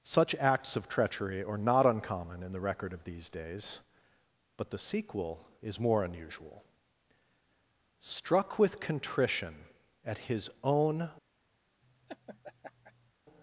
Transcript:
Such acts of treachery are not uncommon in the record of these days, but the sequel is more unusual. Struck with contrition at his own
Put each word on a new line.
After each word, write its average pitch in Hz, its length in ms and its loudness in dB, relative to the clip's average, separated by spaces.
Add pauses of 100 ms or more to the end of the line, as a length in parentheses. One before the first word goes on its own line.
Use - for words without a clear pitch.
Such - 320 4
acts 135 400 2
of 107 140 -2
treachery 98 540 0
are 104 140 -4
not 123 280 6
uncommon 90 580 2
in 92 80 -8
the 95 100 -6
record 95 320 -2
of 87 100 -12
these 85 260 -10
days, 85 520 -10 (760)
but - 140 -6
the 101 80 -6
sequel 95 680 -4 (140)
is 101 180 -6
more 110 240 4
unusual. 82 600 -10 (1400)
Struck - 580 0
with 202 220 4
contrition 107 880 -2 (380)
at 107 140 -6
his 110 320 -4 (140)
own 151 480 2 (2250)